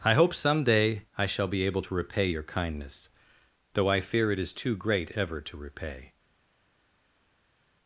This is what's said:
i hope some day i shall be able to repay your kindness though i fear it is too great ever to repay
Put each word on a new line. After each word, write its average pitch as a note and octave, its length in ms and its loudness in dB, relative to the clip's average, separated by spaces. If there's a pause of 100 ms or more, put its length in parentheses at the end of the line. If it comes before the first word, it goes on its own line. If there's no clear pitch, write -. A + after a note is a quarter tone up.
i A#2 120 6
hope E3+ 180 6
some D3+ 300 2
day A2 400 4 (120)
i G2+ 120 0
shall G2 180 0
be F#2+ 180 0
able F#2+ 200 0
to F#2 140 -6
repay F#2 320 0
your D#2+ 180 -4
kindness D#2 640 -6 (640)
though F#2+ 160 2
i G2 100 2
fear A2 320 0
it F#2+ 80 0
is F2+ 140 -4
too A#2+ 240 -4
great F#2 340 -2
ever E2 300 -4
to D#2 160 -14
repay D2 560 -12 (1700)